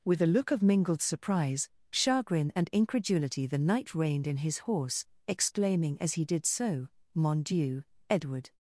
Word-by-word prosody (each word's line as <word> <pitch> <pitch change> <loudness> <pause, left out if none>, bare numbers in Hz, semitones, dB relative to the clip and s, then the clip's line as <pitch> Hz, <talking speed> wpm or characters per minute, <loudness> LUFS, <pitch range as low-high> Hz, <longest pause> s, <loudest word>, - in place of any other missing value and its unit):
With 180 -2 +2
a 170 -2 +4
look 250 +9 +2
of 285 -9 +1
mingled 190 -5 +4
surprise, 155 -5 0 0.2
chagrin 195 - +2
and 175 -2 0
incredulity 195 - +1
the 140 +2 -2
knight 200 - +1
reined 150 -4 0
in 145 -1 -2
his 155 +2 -2
horse, 145 - -2 0.2
exclaiming 185 -6 +1
as 170 -2 0
he 165 -2 -1
did 165 +1 -2
so, 185 - 0 0.3
"Mon 155 -3 +1
Dieu, 140 -5 -2 0.3
Edward!" 145 -11 -2
165 Hz, 160 wpm, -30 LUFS, 145-200 Hz, 0.3 s, a